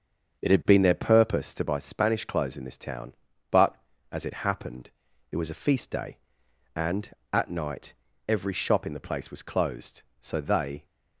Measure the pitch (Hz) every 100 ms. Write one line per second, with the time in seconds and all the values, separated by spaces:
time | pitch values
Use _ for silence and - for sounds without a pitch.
0 | _ _ _ _ - 95 - 101 95 87
1 | - 113 113 73 - - 82 71 - -
2 | 107 110 - 87 69 71 65 - - 62
3 | 58 - _ _ _ 95 95 - _ _
4 | _ 82 78 - 101 98 - 62 - _
5 | _ _ _ 87 80 78 - 135 - 65
6 | 52 - _ _ _ _ _ 82 82 95
7 | 104 - _ 107 - 87 76 69 - _
8 | _ _ - 107 98 92 - 104 82 73
9 | - 73 - 76 - 95 78 60 - -
10 | _ _ - 80 73 98 71 73 _ _
11 | _ _